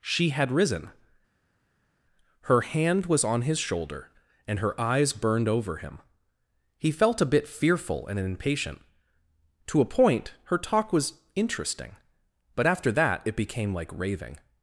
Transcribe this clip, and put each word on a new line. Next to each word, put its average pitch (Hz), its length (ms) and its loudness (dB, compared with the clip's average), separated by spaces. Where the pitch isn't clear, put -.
She - 280 0
had 135 220 0
risen. 139 400 0
Her 123 200 4
hand 175 460 0
was 160 160 2
on 117 200 0
his 156 140 -2
shoulder 76 520 -6
and 104 140 -2
her 107 200 -2
eyes 131 340 0
burned 113 340 2
over 107 300 0
him. - 220 -12
He 156 140 0
felt 226 300 2
a 156 40 4
bit 139 220 2
fearful 147 600 -2
and 101 120 -4
impatient. 95 600 -4
To 156 120 2
a 120 60 6
point, 196 480 4
her 175 120 0
talk 214 340 0
was 151 300 0
interesting. 87 640 -4
But - 120 2
after 170 240 2
that 113 340 0
it 110 120 -2
became 104 360 -2
like 82 180 -6
raving. 85 460 -6